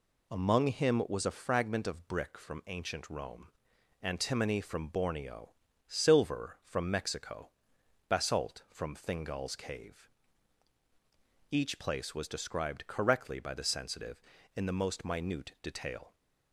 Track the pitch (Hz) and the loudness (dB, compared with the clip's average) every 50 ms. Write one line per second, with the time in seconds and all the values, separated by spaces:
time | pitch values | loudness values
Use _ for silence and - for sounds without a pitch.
0 | _ _ _ _ _ _ - 92 92 98 107 123 143 143 127 - 151 127 120 117 | _ _ _ _ _ _ -2 0 6 8 8 8 8 4 2 2 4 4 4 4
1 | - - 101 98 - 98 - - - - 127 120 120 110 110 110 107 101 82 82 | 2 2 0 0 0 0 -2 -2 -2 2 2 2 2 2 0 0 0 -2 -4 -4
2 | 85 _ 90 87 71 - - - - - 78 78 _ - 92 90 85 - - 78 | -6 _ -2 -2 -2 -2 -8 -18 -10 -8 -8 -8 _ -8 -8 -6 -6 -6 -6 -8
3 | - - 78 73 71 62 58 - - - _ _ _ _ _ _ _ _ _ _ | -8 -8 -8 -6 -6 -8 -10 -12 -18 -20 _ _ _ _ _ _ _ _ _ _
4 | - 92 90 87 - - 135 117 110 107 104 101 - - - 82 80 76 - 95 | -2 -2 0 0 0 0 2 2 4 2 2 0 -2 -2 -4 -4 -4 0 0 2
5 | 92 87 82 76 69 64 60 55 55 - _ _ _ _ _ _ _ _ - - | 2 2 0 -2 -6 -8 -10 -12 -14 -16 _ _ _ _ _ _ _ _ -4 4
6 | - 160 156 147 107 82 69 58 58 - - _ _ - - 95 87 90 98 95 | 8 8 8 8 8 4 -2 -6 -6 -10 -12 _ _ -4 -2 0 2 2 0 0
7 | - - - - - - - - - - _ _ _ _ _ _ _ _ _ _ | 0 -2 -6 -6 -6 -8 -10 -10 -12 -18 _ _ _ _ _ _ _ _ _ _
8 | _ _ 95 90 - - 120 92 62 55 - - - _ - - 85 76 73 - | _ _ 2 2 4 2 2 2 0 -2 -8 -18 -20 _ -8 -6 -6 -6 -6 -6
9 | - - 90 82 78 76 71 69 67 67 - - - - 71 64 57 53 - - | -4 -4 -2 -2 -2 -4 -4 -4 -4 -6 -6 -8 -8 -10 -10 -10 -10 -16 -20 -20
10 | - _ _ _ _ _ _ _ _ _ _ _ _ _ _ _ _ _ _ _ | -20 _ _ _ _ _ _ _ _ _ _ _ _ _ _ _ _ _ _ _
11 | _ _ _ _ _ _ _ _ _ _ - 147 139 - - - - - 76 65 | _ _ _ _ _ _ _ _ _ _ 0 0 0 0 -4 -6 -4 -2 -2 -2
12 | - - - 76 76 - - - - - - 82 80 76 69 - - - - - | -4 -6 -6 -6 -6 -4 -6 -6 -6 -4 -2 -2 -2 -2 -4 -8 -10 -8 -4 2
13 | 107 117 127 127 - - 67 67 - 69 67 65 - - - 69 - - - - | 4 4 4 4 2 -8 -8 -6 -6 -8 -8 -2 0 0 0 -2 -4 -8 -8 -8
14 | 58 60 62 _ _ - - - - _ _ - 98 92 92 95 95 95 - - | -8 -10 -10 _ _ -20 -20 -20 -20 _ _ -2 -2 0 2 2 2 0 0 -2
15 | - 87 85 85 85 92 92 71 - - - _ - 87 - - - 69 62 - | -2 -2 -2 0 0 -2 -2 -4 -6 -10 -16 _ -10 -8 -8 -4 -6 -6 -6 -6
16 | - - _ _ _ _ _ _ _ _ | -10 -16 _ _ _ _ _ _ _ _